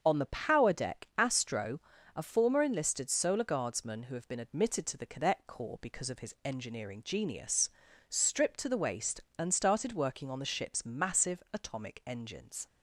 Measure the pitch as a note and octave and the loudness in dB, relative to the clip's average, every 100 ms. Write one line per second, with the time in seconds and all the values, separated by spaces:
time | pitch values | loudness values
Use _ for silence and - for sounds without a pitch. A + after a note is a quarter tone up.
0 | E3 D3+ C#3 - - D#4 A#3 E3+ F#2 - | 4 2 0 -4 4 8 8 6 -2 -4
1 | - - - - - A2+ G#2+ C#3 _ - | -6 0 2 2 0 -2 -2 -6 _ -20
2 | - - - A3+ A#3 C#4 D4 G3 D#3 - | -10 -8 0 4 4 4 2 2 0 -2
3 | B2+ - F3 G#3 A3+ C#3+ A#2+ - A2+ A2 | -2 0 2 2 2 0 0 -4 -6 -8
4 | B2 B2 - A#2+ A#2 D3 A3+ - - - | -6 -8 -6 -8 -6 0 0 0 -4 -8
5 | - - D#3+ - - - A#2 - B2 - | -10 0 0 0 -6 -10 -8 -8 -10 -8
6 | C3 B2 A2+ - C#3+ C3 B2 A2+ G2+ G2+ | -8 -8 -10 -10 -8 -6 -6 -8 -8 -10
7 | - G3 G3+ G2 - - - _ - - | -4 -2 -2 -4 -2 0 0 _ -20 -20
8 | _ - - - D4 - C4+ A#3+ C#3 G2 | _ 0 0 4 2 2 -2 0 0 0
9 | - - - - E3+ - F#3+ G#3+ B3 G#3 | -4 -6 -10 -4 0 4 4 4 0 0
10 | C3+ - C3+ C3 C3+ - - - A#2 B2 | -2 -2 -8 -4 -4 -4 -4 -4 -6 -2
11 | F#3 F3 F3+ F3+ - - - A2 G#2+ - | 0 2 2 -2 -8 -10 -8 -8 -8 -10
12 | - A#2+ A2+ D#2 B1+ - - _ | -8 -8 -8 -10 -12 -12 -12 _